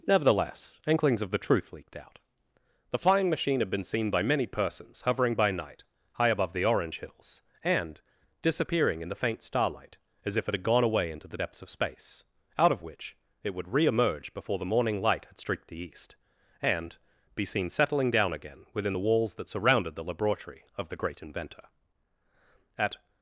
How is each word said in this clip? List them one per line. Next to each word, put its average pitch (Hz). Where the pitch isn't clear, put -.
Nevertheless, 127
inklings 147
of 95
the 101
truth -
leaked -
out. -
The 120
flying 190
machine 139
had 104
been 98
seen 110
by 92
many 135
persons -
hovering 123
by 104
night 78
high 120
above 98
the 92
Orange 95
hills -
and 110
disappearing 156
in 82
the 98
faint 113
starlight -
as 104
if 107
it 101
had 95
gone 117
away 107
into 80
the 82
depths 87
of 95
space, -
out 165
of 101
which -
it 101
would 87
re 147
emerge 110
before 98
the 90
morning 107
light 98
had -
streaked -
the 82
east, -
and 85
be 104
seen 92
settling 139
down 104
again 78
within 101
the 95
walls 110
that 92
surrounded 101
the 82
laboratory 87
of 92
the 90
great 80
inventor. 78
At 104